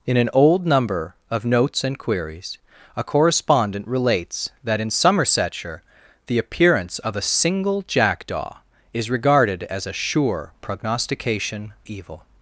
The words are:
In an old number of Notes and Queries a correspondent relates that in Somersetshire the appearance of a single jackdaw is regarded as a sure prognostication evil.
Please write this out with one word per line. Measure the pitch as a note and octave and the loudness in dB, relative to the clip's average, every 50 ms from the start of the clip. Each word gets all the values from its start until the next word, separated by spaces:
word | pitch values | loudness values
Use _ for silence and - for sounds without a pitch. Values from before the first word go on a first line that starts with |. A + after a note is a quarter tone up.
| _ | _
In | - B2 | 2 2
an | B2 A#2+ A#2 - | 2 2 4 4
old | C3 C#3+ D#3 E3+ F#3+ F3+ | 6 6 6 6 4 2
number | E3+ D3 C3 B2 G#2+ G2 E2+ D#2+ F2 - _ _ _ | 2 2 2 2 0 -2 -4 -4 -6 -12 _ _ _
of | A2+ A2 G#2 | -6 -4 0
Notes | A#2 A#2+ A#2+ B2+ C#3+ - - - | 2 2 2 2 0 0 -4 -4
and | C3 B2 | -4 -6
Queries | - - - G#2+ F#2 E2 D#2 D#2 E2 - - - _ _ _ _ - - - _ | -6 -4 -2 -2 -2 -4 -8 -10 -12 -14 -14 -16 _ _ _ _ -20 -20 -12 _
a | A2+ A#2 | -8 -8
correspondent | - - D3 D#3 E3+ D#3+ - - - D3+ B2+ G#2+ G#2 G2 G2+ G2 | 0 2 4 4 4 2 0 2 4 4 4 4 0 -2 -6 -6
relates | G#2 B2+ C3 B2 B2 A2 F2+ E2+ _ - - - - _ _ - | -4 -4 0 2 2 2 0 -2 _ -10 -10 -10 -10 _ _ -4
that | A2+ A2 G#2+ | -4 -2 -2
in | A2 A2 | -2 -2
Somersetshire | - - - F3 G3+ F#3+ C3+ - - - F#2 E2+ - - - E2+ D#2+ - _ _ _ - _ - _ _ _ | -2 2 4 4 4 4 2 2 2 0 0 -2 -4 -8 -10 -10 -12 -12 _ _ _ -20 _ -20 _ _ _
the | - A#2+ A2+ | -2 0 0
appearance | - _ - - E3+ F3 D#3+ G#2 F2+ F2+ - | 0 _ 2 4 4 4 4 2 0 -6 -10
of | - - A2+ G#2 | -6 -6 -4 -4
a | G2+ | -4
single | - - - - - E3 F#3 F#3+ F#3+ G3 G3 G3+ F#3+ | -4 -2 -2 0 0 0 0 0 -2 -2 -2 -4 -4
jackdaw | - - C3 A2+ G2+ F2 - - - F2+ D#2 - - - - _ _ _ _ _ _ - | -2 2 2 2 2 0 -2 -8 -6 -6 -6 -6 -8 -12 -18 _ _ _ _ _ _ -6
is | A#2 A2 A2 | -6 -4 -2
regarded | B2+ A#2+ A#2 C#3+ C#3+ C#3+ B2 G2+ F#2+ F2+ G2+ | -4 0 2 4 6 6 4 4 0 -4 -6
as | - F#2+ G2 - | -8 -6 -6 -6
a | F#2 - | -8 -6
sure | - - - - D#3 C#3+ A#2+ F#2+ D#2+ D2 - _ _ | -6 -6 -2 0 2 2 2 0 -2 -6 -10 _ _
prognostication | - - G2+ F#2+ - A2 A2+ A#2+ - - C#3 - - B2 A2 G#2 - - A2 G#2 G#2 G#2 G#2 _ _ | -10 -8 -8 -6 -4 -4 -2 -2 -2 -6 -6 -4 -2 -2 -2 -2 -2 -6 -6 -8 -10 -12 -16 _ _
evil. | - G#2+ F#2+ F2 - D#2 D#2 - _ _ _ | -12 -12 -12 -12 -14 -14 -16 -16 _ _ _